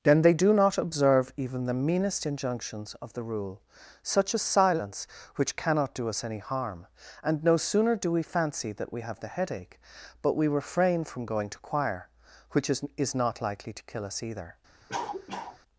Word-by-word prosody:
Then 150 Hz, +1 st, +8 dB
they 170 Hz, 0 st, +10 dB
do 185 Hz, +5 st, +6 dB
not 195 Hz, -2 st, +5 dB
observe 135 Hz, -5 st, +4 dB
even 125 Hz, -2 st, -4 dB
the 125 Hz, -, 0 dB
meanest 180 Hz, +9 st, +1 dB
injunctions 125 Hz, -7 st, -5 dB
of 115 Hz, -3 st, -14 dB
the 120 Hz, -, -6 dB
rule, 105 Hz, -4 st, -6 dB, 0.4 s
such 195 Hz, +1 st, +2 dB
as 225 Hz, -, +1 dB
silence, 175 Hz, -, +3 dB, 0.3 s
which -, -, 0 dB
cannot 150 Hz, -4 st, +1 dB
do 120 Hz, -3 st, -3 dB
us 110 Hz, -, -2 dB
any 110 Hz, -2 st, -6 dB
harm; 115 Hz, -8 st, -5 dB, 0.3 s
and 155 Hz, 0 st, -1 dB
no 165 Hz, 0 st, +7 dB
sooner 215 Hz, +8 st, +3 dB
do 185 Hz, -5 st, -2 dB
we 170 Hz, -1 st, +2 dB
fancy 155 Hz, -9 st, -2 dB
that 105 Hz, -, -8 dB
we 120 Hz, -, -6 dB
have 115 Hz, -3 st, -9 dB
the 110 Hz, -, -9 dB
headache, 145 Hz, -, -6 dB, 0.4 s
but -, -, +3 dB
we 155 Hz, 0 st, +2 dB
refrain 170 Hz, +4 st, +2 dB
from 125 Hz, -6 st, -9 dB
going 105 Hz, -2 st, -3 dB
to -, -, -10 dB
choir, 135 Hz, -, -3 dB, 0.4 s
which 145 Hz, 0 st, +2 dB
is 140 Hz, -2 st, 0 dB
is 140 Hz, -5 st, 0 dB
not 120 Hz, -3 st, -1 dB
likely 105 Hz, +2 st, -5 dB
to -, -, -13 dB
kill 115 Hz, -, -8 dB
us 100 Hz, +4 st, -5 dB
either. 100 Hz, -6 st, -9 dB
135 Hz, 180 wpm, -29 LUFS, 110-165 Hz, 0.4 s, they